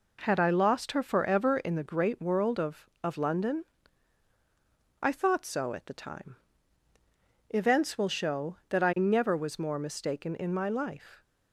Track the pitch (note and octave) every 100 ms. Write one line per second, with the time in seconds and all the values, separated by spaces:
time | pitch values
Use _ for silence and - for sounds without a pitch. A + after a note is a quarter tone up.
0 | _ - - F#3 F3 F3 G3+ B3+ - C#4+
1 | B3+ G3 - G3 B3+ C4+ F3 E3 C#3+ E3
2 | F#3 A#3+ E3+ F#3 G#3+ A#3 D#3 D3+ _ _
3 | E3+ D#3 D3 E3+ G#3+ D#4 E4+ _ _ _
4 | _ _ _ _ _ _ _ _ _ _
5 | C4+ C#4 F#4+ F#4 - D3+ B2+ A2+ - -
6 | - - - B2 _ _ _ _ _ _
7 | _ _ _ _ _ G#3+ G3+ C4+ D#4 -
8 | G3 - E3+ C#3+ D3+ F3+ _ F#3 F3+ F3+
9 | F#3+ A3 A3+ E3 D3+ - D#3 D3 D3 -
10 | D3+ D3 E3+ E3 F3+ F#3 G3 A#3 C#4 -
11 | - - _ _ _